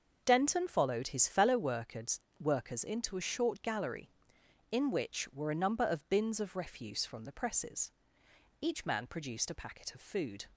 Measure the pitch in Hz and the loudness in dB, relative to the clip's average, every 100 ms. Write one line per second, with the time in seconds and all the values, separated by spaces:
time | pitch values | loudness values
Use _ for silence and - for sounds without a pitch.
0 | _ _ - 247 277 359 359 - 135 120 | _ _ 4 6 6 2 0 2 2 2
1 | - 127 - - 220 247 151 117 113 117 | -2 2 2 6 6 6 2 -2 -4 -8
2 | 117 - _ _ 151 135 - 117 - 220 | -6 -6 _ _ 0 0 0 -4 -2 -4
3 | - 185 - - 240 - - 220 147 - | -4 -4 -4 0 0 0 -4 -2 -4 -6
4 | - _ _ _ _ _ _ 233 277 170 | -12 _ _ _ _ _ _ 0 2 2
5 | - - - 135 151 156 190 226 247 160 | 0 -6 -8 -4 -2 2 2 2 2 0
6 | _ 196 220 220 202 190 170 - 107 - | _ 2 2 -2 -2 -4 -8 -10 -6 -4
7 | - 117 113 - 240 - - - - _ | -4 -6 -10 -4 -2 0 -2 -6 -8 _
8 | _ _ _ - _ _ 339 - - 110 | _ _ _ -20 _ _ -4 -2 -2 -2
9 | 120 165 143 113 - 165 117 - - - | -2 -6 -6 -4 -4 -4 -10 -10 -14 -14
10 | - 208 139 98 - | -6 -2 -2 -6 -12